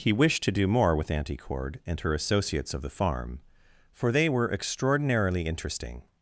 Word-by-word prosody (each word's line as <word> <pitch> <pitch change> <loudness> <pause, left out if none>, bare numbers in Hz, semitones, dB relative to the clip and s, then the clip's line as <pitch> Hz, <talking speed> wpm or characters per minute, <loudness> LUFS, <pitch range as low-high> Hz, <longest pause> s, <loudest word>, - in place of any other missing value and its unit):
He 115 - +3
wished 150 +9 +4
to - - +2
do 100 0 +2
more 105 -4 +4
with 75 +2 -3
Auntie 75 -2 -3
Cord 65 0 -8
and 85 -2 -5
her 75 - -1
associates 100 - -1
of - - -7
the - - -6
farm, 60 +1 -3 0.5
for 120 - 0
they 155 +4 +5
were 120 -5 +2
extraordinarily 115 -4 +1
interesting. 80 -7 -6
95 Hz, 185 wpm, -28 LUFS, 75-120 Hz, 0.5 s, they